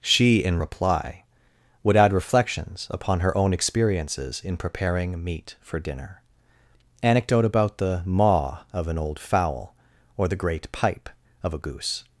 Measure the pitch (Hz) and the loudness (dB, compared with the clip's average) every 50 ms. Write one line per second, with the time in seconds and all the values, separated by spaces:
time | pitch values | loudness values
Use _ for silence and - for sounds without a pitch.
0 | - - - - 123 123 117 104 - 92 87 85 80 - - - 92 92 90 82 | 2 0 2 4 6 6 6 4 4 2 0 0 -2 -4 -4 -2 2 2 2 0
1 | - - - - _ _ _ _ _ _ _ _ _ _ _ _ - 104 98 104 | -2 -8 -12 -14 _ _ _ _ _ _ _ _ _ _ _ _ 0 4 6 8
2 | 104 101 98 92 - - - 123 117 - - - - - 92 - - - - 90 | 6 6 6 2 0 4 2 2 2 2 -4 -8 -8 -10 -12 -14 -10 -10 -10 -6
3 | - - 95 90 90 92 - 98 98 98 92 87 - - - 117 113 107 98 87 | -2 -2 0 2 2 0 2 2 2 2 2 0 -2 -2 0 0 2 2 0 -2
4 | 76 73 - - 67 65 60 - - 95 90 87 - 87 - - 95 90 87 90 | -4 -6 -8 -8 -8 -8 -10 -10 -6 -6 -6 -6 -6 -8 -6 -2 -2 0 0 0
5 | 90 90 90 85 85 90 85 80 _ - - _ _ - - 82 82 80 69 65 | -2 -4 -6 -6 -6 -6 -6 -8 _ -16 -20 _ _ -8 -8 -6 -6 -6 -8 -8
6 | - 95 92 - _ _ _ _ _ _ _ _ _ _ _ _ _ _ _ _ | -10 -14 -16 -20 _ _ _ _ _ _ _ _ _ _ _ _ _ _ _ _
7 | - 120 117 123 120 - 123 117 113 107 104 113 107 104 - - 98 92 92 90 | 2 2 2 2 2 2 2 2 2 2 2 2 0 0 -2 -2 -2 -2 -2 -2
8 | 87 95 92 95 104 107 95 82 69 67 - - - _ - 92 82 82 82 82 | -2 -2 2 4 4 6 4 4 2 -2 -8 -12 -18 _ -8 -6 -4 -4 -4 -4
9 | 78 76 76 - - - - 95 87 80 67 60 - - _ _ _ _ _ _ | -4 -4 -6 -8 -4 0 0 2 2 0 -2 -6 -10 -14 _ _ _ _ _ _
10 | _ _ _ - 98 87 95 92 - 87 82 80 - - - - - 104 - - | _ _ _ -2 -2 -2 -2 -2 -2 -4 -4 -4 -8 -12 -6 -2 -2 -2 -2 -4
11 | _ - - _ _ _ _ _ - 90 80 76 - 73 67 67 - - - - | _ -20 -20 _ _ _ _ _ -6 -6 -6 -6 -8 -10 -10 -8 -8 -8 -8 -8
12 | - _ _ _ | -12 _ _ _